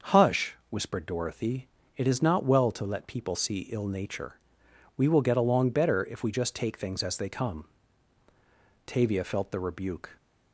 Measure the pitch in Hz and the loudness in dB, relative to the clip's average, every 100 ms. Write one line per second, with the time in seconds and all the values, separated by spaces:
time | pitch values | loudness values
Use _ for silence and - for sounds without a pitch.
0 | - 196 160 87 - - _ 104 - 95 | 6 6 6 2 -6 -10 _ -6 -4 -6
1 | 82 87 80 - 113 131 - _ _ - | -4 -4 -4 -4 -4 -4 -10 _ _ -2
2 | 127 131 160 180 131 135 123 - 101 101 | 0 4 4 4 4 4 4 -2 -6 -6
3 | - 123 - 87 - 98 - 110 101 95 | -6 -8 -4 -4 -4 -4 -6 -6 -4 -4
4 | 101 - 67 - _ _ _ - - - | -6 -8 -12 -14 _ _ _ -20 -16 0
5 | 139 160 127 123 120 123 127 143 165 95 | 4 4 4 2 4 4 2 2 2 0
6 | 98 113 113 117 120 - 113 - 95 95 | -2 -4 -4 -2 -4 -4 -6 -6 -8 -4
7 | 92 - 98 - 127 80 76 _ _ _ | -6 -4 -6 -4 -4 -4 -14 _ _ _
8 | _ _ _ _ _ _ _ _ - 127 | _ _ _ _ _ _ _ _ -4 0
9 | 113 98 90 101 98 101 90 85 95 85 | 2 2 -2 -4 -2 -4 -6 -4 -6 -6
10 | - - _ _ _ | -12 -20 _ _ _